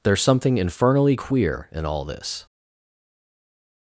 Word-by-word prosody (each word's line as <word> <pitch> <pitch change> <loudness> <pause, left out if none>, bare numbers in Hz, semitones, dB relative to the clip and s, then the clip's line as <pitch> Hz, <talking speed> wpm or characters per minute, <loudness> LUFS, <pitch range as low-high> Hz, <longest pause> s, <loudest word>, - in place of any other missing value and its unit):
There's 100 -2 +3
something 130 0 +3
infernally 130 +9 +3
queer 130 -1 -2
in 80 -1 -7
all 75 -2 -4
this. 75 - -8
120 Hz, 110 wpm, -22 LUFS, 85-135 Hz, -, There's